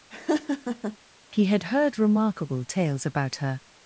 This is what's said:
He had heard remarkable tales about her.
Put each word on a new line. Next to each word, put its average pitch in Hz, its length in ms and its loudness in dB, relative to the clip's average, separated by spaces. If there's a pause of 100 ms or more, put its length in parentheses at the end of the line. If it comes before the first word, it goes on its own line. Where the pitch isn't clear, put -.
(1300)
He 208 140 4
had 202 260 2
heard 285 260 2
remarkable 208 680 2
tales 151 400 -2
about 139 300 -2
her. 135 260 -4 (240)